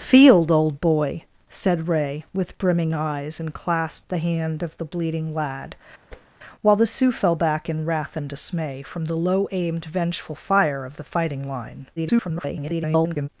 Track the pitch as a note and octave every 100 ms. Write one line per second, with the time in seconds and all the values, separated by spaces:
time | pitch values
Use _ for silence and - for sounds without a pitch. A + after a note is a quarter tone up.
0 | - C4 C#4 F#3 D#3+ D#3 D#3 C#3+ E3+ D#3
1 | D3 E3 - _ _ - F#3+ E3+ D#3+ D#3+
2 | C#3+ D3 - F#3+ F3+ - F#3 E3+ E3 D#3+
3 | D#3 C#3+ C#3+ - D#3+ - - E3 D#3+ -
4 | _ F3+ E3+ E3 D#3+ D#3 E3 - D#3 F3
5 | E3 D#3+ D#3+ D#3 D3 C3+ C#3 - - -
6 | _ - _ _ - - G#3 G#3 A3+ -
7 | B3+ A#3+ F#3 D#3+ E3 D3+ - D#3 D#3+ D#3+
8 | C#3+ D#3+ D3 C#3 - E3+ D#3 C3+ C#3 E3+
9 | D#3+ E3 F3 F#3+ G3 F#3+ E3+ E3 D#3+ F3
10 | E3+ E3+ - D3+ - G3 E3 C#3 C3 C#3+
11 | C#3+ E3+ E3 C#3 C#3 C3 A#2 C3 C3+ -
12 | D#3+ A#3 F3+ D#3+ C#3+ D3 C#3+ E3+ D#3+ D#3+
13 | E3 D#3+ C#3+ _